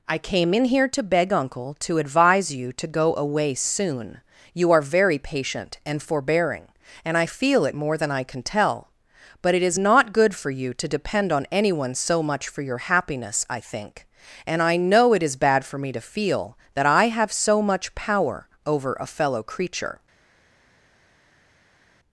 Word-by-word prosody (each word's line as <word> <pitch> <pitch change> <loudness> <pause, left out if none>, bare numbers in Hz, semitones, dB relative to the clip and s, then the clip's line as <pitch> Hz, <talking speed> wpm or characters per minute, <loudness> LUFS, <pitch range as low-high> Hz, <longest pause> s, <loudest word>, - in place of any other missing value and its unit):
"I 155 - -1
came 175 +2 0
in 245 +4 +3
here 265 +1 +3
to 275 +1 -3
beg 180 -1 +2
Uncle 135 -6 -3
to 170 -3 -1
advise 170 +3 +4
you 125 -1 -8
to 170 - -7
go 160 0 +1
away 145 0 -1
soon. 130 - -3 0.3
You 175 0 +2
are 160 -2 +7
very 170 +2 +2
patient 135 -4 -7
and 150 0 -5
forbearing, 155 +2 -1 0.4
and 165 0 0
I 165 0 +2
feel 265 +5 +2
it - - -3
more 150 +2 -3
than 155 -2 -2
I 135 -2 -2
can 130 0 -12
tell. 205 - -1 0.5
But 180 0 +2
it 180 - +2
is 180 +1 +1
not 210 +4 +5
good 220 -3 +4
for 145 - -6
you 130 -1 -6
to 160 - -5
depend 165 +5 -2
on 140 -2 -1
anyone 175 -10 0
so 165 +4 +1
much 145 -3 -4
for 150 - -9
your 125 -4 -6
happiness, 155 -6 -1
I - - -5
think, - - -13 0.4
and 160 +1 -1
I 170 +1 +3
know 215 +7 +6
it 190 -6 +2
is 150 -4 -1
bad 135 -1 +3
for 140 - -10
me 140 -1 -6
to 115 - -7
feel 210 - -4 0.2
that 140 0 0
I 195 +11 +6
have 220 -2 -1
so 210 0 +3
much 195 -2 -2
power 205 -3 -2 0.2
over 140 -4 -1
a - - -8
fellow 140 -7 -2
creature. 180 - -7
165 Hz, 180 wpm, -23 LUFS, 140-190 Hz, 0.5 s, are